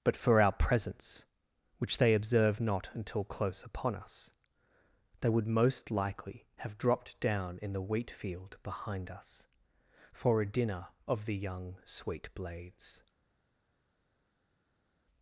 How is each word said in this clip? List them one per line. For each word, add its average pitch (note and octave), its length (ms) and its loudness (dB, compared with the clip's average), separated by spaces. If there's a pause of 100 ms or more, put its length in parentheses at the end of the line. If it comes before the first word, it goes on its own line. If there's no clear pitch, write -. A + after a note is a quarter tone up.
But - 140 4
for A2+ 240 6
our G2+ 100 8
presence, - 720 -2 (520)
which - 200 -2
they A#2 180 6
observe A2 440 4
not G#2 360 0
until G#2+ 280 -2
close - 400 -2
upon - 320 -4
us, - 360 -12 (880)
they B2 100 2
would A2 180 2
most A2+ 440 2
likely G2 560 -4 (100)
have G#2 220 -10
dropped - 400 0
down F#2+ 420 -2
in G2 120 -6
the F#2+ 80 -2
wheat G#2+ 280 -2
field F#2 540 -10
behind F#2 480 -6
us - 360 -16 (640)
for A2+ 300 2
a G#2 100 -2
dinner G#2+ 360 0 (200)
of A2 200 -2
the G#2+ 80 -2
young F#2 500 -6
sweet - 480 -4
blades. F2 680 -10 (2250)